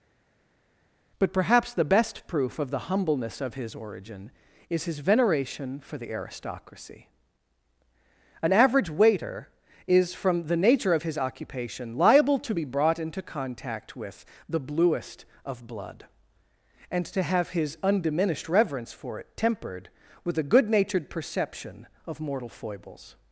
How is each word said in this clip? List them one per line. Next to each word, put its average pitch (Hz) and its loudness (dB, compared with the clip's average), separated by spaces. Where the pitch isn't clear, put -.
But 190 2
perhaps 190 2
the 165 2
best 196 2
proof 135 -2
of 135 -2
the 135 -4
humbleness 151 0
of 131 -6
his 117 -6
origin 101 -12
is 165 -2
his 156 -4
veneration 147 0
for - -10
the 113 -8
aristocracy. - -10
An 165 2
average 226 6
waiter 151 4
is, 180 4
from 175 0
the 165 2
nature 202 4
of 156 2
his 147 -4
occupation, 123 -6
liable 262 6
to - -4
be 170 0
brought 143 2
into 160 -6
contact 127 -8
with 104 -10
the 156 -2
bluest 147 0
of 120 -8
blood, 98 -10
and 180 -2
to - -4
have 175 0
his 151 -2
undiminished 180 0
reverence 160 0
for 113 -8
it - -14
tempered 104 -2
with 160 0
a 156 -2
good 208 6
natured 202 0
perception 123 -6
of 156 -8
mortal 135 -4
foibles. 101 -12